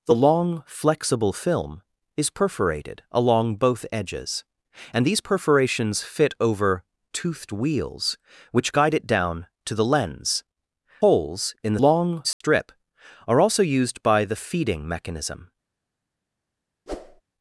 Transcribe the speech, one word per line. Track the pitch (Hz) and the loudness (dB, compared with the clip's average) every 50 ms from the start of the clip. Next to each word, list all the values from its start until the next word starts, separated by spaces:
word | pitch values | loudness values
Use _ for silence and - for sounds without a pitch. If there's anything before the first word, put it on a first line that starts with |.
| _ | _
The | - 120 | 2 2
long, | 117 135 147 160 170 175 175 170 160 - | 4 6 4 4 4 0 -2 -2 -6 -10
flexible | - - - - 151 156 _ - - 139 113 110 98 | -14 -12 -2 0 0 0 _ -2 -2 0 2 0 0
film | 92 - - 180 170 117 78 73 76 92 _ _ _ _ _ _ _ | 0 0 -2 0 0 0 -2 -6 -12 -16 _ _ _ _ _ _ _
is | - 151 - | -4 -4 -4
perforated | _ - 202 196 - - 104 87 78 76 71 - - - _ _ | _ 0 -2 -2 0 0 0 0 0 -4 -8 -12 -16 -16 _ _
along | - 120 120 123 117 113 113 117 107 | 0 2 4 4 4 4 4 0 0
both | 101 131 127 123 113 - - | 2 2 0 0 0 -6 -8
edges, | - 110 98 - 82 67 65 - - - - _ _ _ _ _ _ - - - - | -6 -6 -6 -6 -8 -10 -8 -8 -8 -10 -10 _ _ _ _ _ _ -20 -20 -4 -2
and | 117 123 | 0 2
these | 151 214 - | 2 0 -2
perforations | _ - 202 180 - - 147 139 131 123 - - 117 107 101 - | _ -2 -2 0 2 4 4 4 4 2 0 -2 -2 -2 -2 -4
fit | - - - - 151 - - _ | -6 -8 0 0 0 0 2 _
over | 113 117 107 98 104 98 92 92 _ _ _ _ _ _ - | 0 0 2 2 2 0 0 0 _ _ _ _ _ _ -12
toothed | - - 175 160 - - - | -6 -4 -4 -6 -6 -10 -10
wheels | 104 101 120 156 156 117 76 65 - 67 - - - _ _ _ - - - _ | -6 -4 -2 -2 -2 -2 -4 -6 -8 -6 -6 -6 -6 _ _ _ -20 -20 -18 _
which | - 117 - - - | 0 0 0 2 0
guide | 143 147 156 151 | 2 2 2 0
it | - - | -2 0
down | 110 117 98 90 87 82 82 85 _ _ _ _ | 0 0 0 0 -2 -4 -6 -10 _ _ _ _
to | - 113 | -8 -2
the | 104 107 | 0 2
lens; | 117 147 147 113 82 67 60 62 - - - _ _ _ _ _ _ _ _ _ _ _ - | 2 2 0 0 -2 -6 -8 -6 -6 -6 -6 _ _ _ _ _ _ _ _ _ _ _ 2
holes | - 202 160 98 78 73 85 98 - - - _ - | 4 4 4 4 2 -4 -8 -8 -8 -8 -10 _ -4
in | 107 104 | -2 0
the | |
long | 104 131 143 160 170 175 175 170 160 - | 4 4 4 4 4 0 -2 -4 -4 -6
strip | - - _ - 160 151 98 - - _ _ _ _ _ _ - - - - - | -8 -8 _ 0 0 0 0 0 -6 _ _ _ _ _ _ -20 -20 -20 -14 -2
are | - 117 139 | 2 4 4
also | 180 220 - - | 4 4 4 0
used | 196 151 135 131 127 117 - - _ | 0 2 2 0 0 -2 -4 -2 _
by | 113 107 107 107 | 2 2 2 2
the | 98 107 | 0 -4
feeding | - - - - 170 156 113 90 78 73 | -8 -6 -6 -4 -4 -2 -2 -4 -4 -4
mechanism. | 80 85 82 - - 85 80 73 - - - - _ _ _ _ _ _ _ _ _ _ _ _ _ _ _ _ _ _ _ _ _ _ _ _ _ _ _ _ - - - - - - _ _ _ _ _ | -6 -8 -8 -8 -10 -10 -8 -8 -10 -10 -12 -16 _ _ _ _ _ _ _ _ _ _ _ _ _ _ _ _ _ _ _ _ _ _ _ _ _ _ _ _ -12 -12 -12 -12 -20 -20 _ _ _ _ _